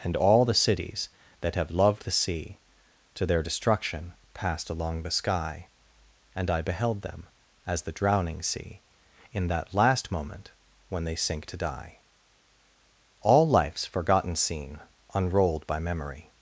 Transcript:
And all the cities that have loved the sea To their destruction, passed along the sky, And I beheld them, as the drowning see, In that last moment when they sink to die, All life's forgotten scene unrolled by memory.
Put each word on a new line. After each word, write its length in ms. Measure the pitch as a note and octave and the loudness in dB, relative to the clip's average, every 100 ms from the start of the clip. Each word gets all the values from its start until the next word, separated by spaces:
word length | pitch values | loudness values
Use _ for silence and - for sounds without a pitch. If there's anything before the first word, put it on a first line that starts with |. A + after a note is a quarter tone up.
And 140 | - D#2+ | -2 2
all 280 | F#2 A2+ | 6 6
the 80 | B2 | 6
cities 560 | G#2 - G2 - - - _ - _ | 2 2 0 -2 -8 -10 _ -20 _
that 140 | E2+ | -4
have 160 | F2 D#2+ | -2 -2
loved 320 | E2+ G2+ G#2 | 4 4 2
the 80 | - | -4
sea 480 | - - E2 D#2 - _ _ _ _ _ | -2 -2 -4 -8 -16 _ _ _ _ _
To 100 | - | -4
their 180 | F2 E2+ | 2 2
destruction, 720 | D2+ - - G#2+ - D#2+ E2+ - _ | 2 -2 0 0 -2 -8 -12 -16 _
passed 360 | - F#2+ D#2+ - | -6 -4 -4 -6
along 320 | E2 E2 E2 | -4 -4 -4
the 80 | D#2+ | -4
sky, 600 | - - F2+ D#2+ D#2 - _ _ _ _ _ _ F#2 | -4 -2 -2 -4 -8 -16 _ _ _ _ _ _ -4
And 140 | F2+ | 0
I 120 | E2 | 0
beheld 400 | E2+ F2 A#2 G#2 | -2 -2 -2 -2
them, 260 | F2+ E2+ E2+ _ _ _ - | -8 -12 -16 _ _ _ -6
as 160 | E2+ | -6
the 100 | - | -6
drowning 500 | D#2+ G2 G2+ E2+ D#2+ | -2 2 2 0 -4
see, 400 | - - F2+ F#2 _ _ _ _ - | -6 -8 -10 -16 _ _ _ _ -8
In 160 | G#2 F2 | -4 0
that 260 | E2 - | -2 -2
last 380 | G2 A#2 C3 - | 4 4 4 -2
moment 400 | E2+ D2 - - _ _ _ _ | -6 -6 -12 -18 _ _ _ _
when 160 | F2+ | -4
they 120 | E2 D#2+ | -2 -2
sink 300 | - D#2 - | -2 -4 -6
to 120 | F2+ | -6
die, 420 | E2 C2+ - - _ _ _ _ _ _ _ _ _ _ _ _ | -6 -6 -14 -20 _ _ _ _ _ _ _ _ _ _ _ _
All 260 | G#2 C3+ D#3+ | 6 6 8
life's 380 | A2 D2 - - | 4 4 -6 -6
forgotten 500 | F#2 F2 F#2+ - E2 | -4 2 2 2 -2
scene 440 | - D#2+ C#2 D2+ - _ _ | -2 -4 -8 -14 -18 _ _
unrolled 520 | G2 F2+ F#2+ F#2 D#2 - | -2 2 4 4 2 -4
by 140 | D2+ | -4
memory. 520 | E2+ E2 C#2+ C#2 - _ | -2 -4 -6 -10 -18 _